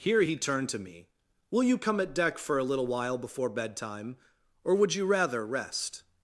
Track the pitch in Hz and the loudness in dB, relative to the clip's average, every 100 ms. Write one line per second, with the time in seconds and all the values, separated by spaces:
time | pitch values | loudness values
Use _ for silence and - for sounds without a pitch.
0 | 190 220 160 156 - 135 131 110 92 85 | 4 4 4 2 -2 -2 -2 -6 -8 -16
1 | - _ _ _ _ 220 247 254 220 208 | -20 _ _ _ _ 2 4 4 2 0
2 | 185 143 170 160 - 139 131 135 123 120 | 0 2 0 0 -2 0 2 0 0 -2
3 | 123 127 117 - 123 107 113 104 110 104 | -2 -4 -6 -4 -4 -2 -6 -6 -10 -8
4 | 113 131 _ _ _ _ - 196 202 175 | -10 -12 _ _ _ _ 0 4 4 2
5 | 190 196 170 120 110 131 101 - - - | 2 2 2 0 -2 -4 -4 -8 -8 -12
6 | _ _ | _ _